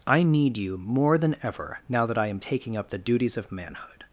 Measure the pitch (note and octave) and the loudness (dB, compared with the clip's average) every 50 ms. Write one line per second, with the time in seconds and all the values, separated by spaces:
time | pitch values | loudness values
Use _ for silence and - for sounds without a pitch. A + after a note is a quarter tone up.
0 | _ - C3 D#3 F3 E3 D3+ D3 C#3+ C3+ A#2 G#2+ G2 F#2 F#2+ F#2 F2+ G#2 B2 C3 | _ 4 4 4 6 4 4 4 4 2 2 0 -4 -4 -6 -6 -4 -2 0 2
1 | C#3+ D3 D#3+ D#3+ D#3+ D#3 D3 - - A2+ - - D3+ C#3 - - _ - B2 A#2+ | 4 4 4 4 2 0 0 -2 -4 -6 -6 -6 -10 -10 -12 -14 _ -2 0 0
2 | A#2 A2+ A2+ A2+ G#2+ G#2+ G2+ G2 - - C#3+ B2+ - A2+ A2+ G#2+ G2 - - G2 | 0 2 0 0 0 0 -2 -6 -4 -4 -4 -4 -4 -4 -6 -6 -6 -6 -8 -6
3 | F2+ A#2 A#2+ A#2+ B2+ A#2 - A#2 G2 - F#2+ F#2 F2 F2+ - - - - - _ | 0 0 2 2 2 0 -2 -4 -8 -8 -10 -10 -10 -12 -14 -14 -16 -18 -20 _
4 | - _ | -20 _